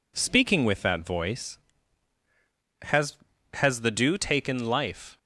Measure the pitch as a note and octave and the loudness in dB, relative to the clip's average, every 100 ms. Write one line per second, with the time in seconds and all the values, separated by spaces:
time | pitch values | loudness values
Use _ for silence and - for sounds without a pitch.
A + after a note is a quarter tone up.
0 | _ - - B3 B3+ F#3 A#2 F#2+ G2 F2 | _ -6 2 2 4 2 2 2 0 -2
1 | D#2+ F2 E2+ B2 - - _ _ _ _ | -2 -2 -2 -4 -10 -14 _ _ _ _
2 | _ _ _ _ _ _ _ _ - D3 | _ _ _ _ _ _ _ _ 0 0
3 | C#3+ - _ _ _ - C#3 A#2+ A2+ G#2 | 0 -8 _ _ _ 0 0 2 -2 2
4 | C3 G3 - C#3+ - B2+ A2+ B2+ A#2+ - | 0 0 0 0 0 -4 0 -2 -2 -8
5 | - - | -18 -20